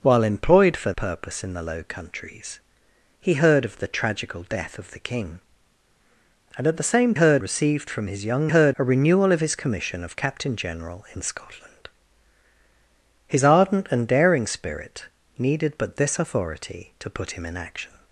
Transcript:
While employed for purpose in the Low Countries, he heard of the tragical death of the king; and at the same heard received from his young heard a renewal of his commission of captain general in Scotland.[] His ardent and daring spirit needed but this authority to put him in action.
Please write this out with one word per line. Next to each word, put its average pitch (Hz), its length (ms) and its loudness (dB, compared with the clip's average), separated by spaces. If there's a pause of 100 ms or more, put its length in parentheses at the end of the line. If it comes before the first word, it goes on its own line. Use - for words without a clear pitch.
While 120 220 6
employed 160 540 4
for - 180 -4
purpose - 480 -6
in 95 100 -8
the 85 80 -8
Low 82 260 -8
Countries, - 720 -14 (640)
he 175 140 2
heard 147 280 4
of 110 140 -8
the 98 100 -6
tragical 107 640 -6
death - 300 -6
of 92 100 -16
the - 100 -20
king; 92 400 -8 (1160)
and 127 80 -6
at 160 120 2
the - 160 -4
same 240 200 4
heard 151 280 6
received 147 500 -2
from 107 160 -6
his 98 180 -8
young 147 280 0
heard 151 320 6
a 139 60 0
renewal 160 480 4
of 165 80 2
his 156 160 -2
commission 92 480 -6
of 85 100 -12
captain 135 420 -4
general 85 560 -10
in 92 100 -10
Scotland.[] - 680 -14 (1400)
His 135 140 2
ardent 185 480 6
and 120 160 0
daring 143 400 4
spirit - 600 -10 (340)
needed 147 360 -2
but 107 200 -6
this - 240 0
authority 87 800 -6
to - 100 -12
put - 220 -8
him 85 160 -10
in 85 100 -8
action. - 360 -12 (180)